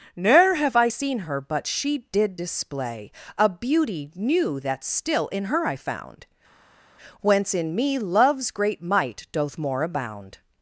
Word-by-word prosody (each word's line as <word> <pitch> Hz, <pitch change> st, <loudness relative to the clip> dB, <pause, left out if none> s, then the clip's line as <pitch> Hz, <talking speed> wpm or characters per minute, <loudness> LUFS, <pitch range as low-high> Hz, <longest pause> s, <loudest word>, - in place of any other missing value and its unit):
Ne'er 325 Hz, -, +7 dB
have 290 Hz, -5 st, 0 dB
I 235 Hz, 0 st, +6 dB
seen 250 Hz, +2 st, -2 dB
her 140 Hz, -2 st, -3 dB
but 150 Hz, +2 st, -5 dB
she 285 Hz, -3 st, -2 dB
did 200 Hz, -3 st, +1 dB
display 130 Hz, -, -6 dB, 0.3 s
A 215 Hz, +1 st, +6 dB
beauty 210 Hz, -, -1 dB
new 220 Hz, -, 0 dB
that 135 Hz, -1 st, -4 dB
still 320 Hz, 0 st, -1 dB
in 195 Hz, 0 st, -5 dB
her 325 Hz, +10 st, 0 dB
I -, -, -2 dB
found. -, -, -9 dB, 0.9 s
Whence 200 Hz, -1 st, +3 dB
in 165 Hz, -2 st, -2 dB
me 275 Hz, +4 st, 0 dB
Love's 245 Hz, +6 st, +3 dB
great 205 Hz, -2 st, -2 dB
might 175 Hz, -, -1 dB
doth 145 Hz, -3 st, -3 dB
more 140 Hz, -3 st, -2 dB
abound. 110 Hz, -, -6 dB
195 Hz, 155 wpm, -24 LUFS, -, 0.9 s, Ne'er